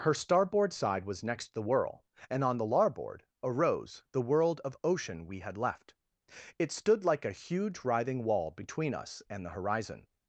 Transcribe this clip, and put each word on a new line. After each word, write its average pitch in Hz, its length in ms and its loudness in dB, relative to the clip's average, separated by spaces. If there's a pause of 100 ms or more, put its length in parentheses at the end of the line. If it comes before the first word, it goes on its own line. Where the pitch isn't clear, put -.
"Her 156 140 4
starboard 196 580 2
side 95 320 0
was 98 180 -6
next 117 300 -4
the 117 80 -4
whirl, 110 440 0 (220)
and 131 160 0
on 127 140 2
the 113 80 0
larboard 110 580 0 (200)
arose 123 580 0 (120)
the 135 80 2
world 156 440 2
of 135 180 -6
ocean 104 440 -2
we 92 140 -8
had 95 180 -8
left. - 340 -4 (640)
It 160 140 0
stood 208 340 2
like 160 180 4
a 110 80 0
huge 185 520 -4
writhing 123 400 2
wall 101 260 2
between 110 460 -4
us - 320 -10
and 98 160 -8
the 85 60 -8
horizon. 101 580 -4 (200)